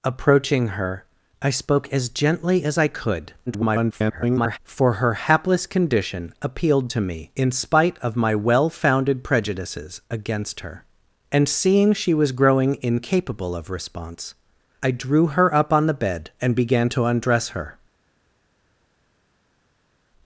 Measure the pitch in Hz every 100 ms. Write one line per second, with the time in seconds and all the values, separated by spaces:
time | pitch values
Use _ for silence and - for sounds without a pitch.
0 | 131 127 - 139 - 135 117 98 92 92
1 | _ _ _ _ 147 131 - 143 - 139
2 | 123 - 147 170 170 185 147 156 151 -
3 | 117 85 78 - - 107 110 110 113 -
4 | 107 - 120 123 117 - - - 131 101
5 | 120 107 - 156 185 180 - 185 170 117
6 | - 92 85 - 123 - 160 139 123 120
7 | 95 82 71 - 131 - - 156 170 -
8 | 120 113 113 107 107 120 160 - 147 135
9 | 131 131 127 127 104 92 90 - 76 -
10 | _ 113 104 107 104 - 82 82 _ _
11 | _ _ _ 147 143 - 185 196 208 202
12 | - 156 147 127 135 135 131 139 123 117
13 | 120 185 180 110 90 85 80 90 - 90
14 | 82 85 - - _ _ _ _ 135 123
15 | 131 151 165 143 185 151 151 151 156 139
16 | 104 85 80 _ 127 120 120 123 120 127
17 | 117 120 123 117 - 92 - - _ _
18 | _ _ _ _ _ _ _ _ _ _
19 | _ _ _ _ _ _ _ _ _ _
20 | _ _